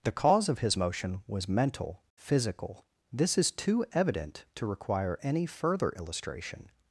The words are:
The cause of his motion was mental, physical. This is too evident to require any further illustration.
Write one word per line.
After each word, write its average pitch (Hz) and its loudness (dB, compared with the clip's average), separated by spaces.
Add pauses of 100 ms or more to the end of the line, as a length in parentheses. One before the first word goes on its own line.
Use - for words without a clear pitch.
The 117 2
cause 196 4
of 131 0
his 101 2
motion 92 -2
was 95 -4
mental, 107 0 (100)
physical. - -2 (260)
This 147 2
is 180 4
too 220 0 (100)
evident 98 0
to - -6
require 95 -2
any 156 0
further 165 0
illustration. - -10 (200)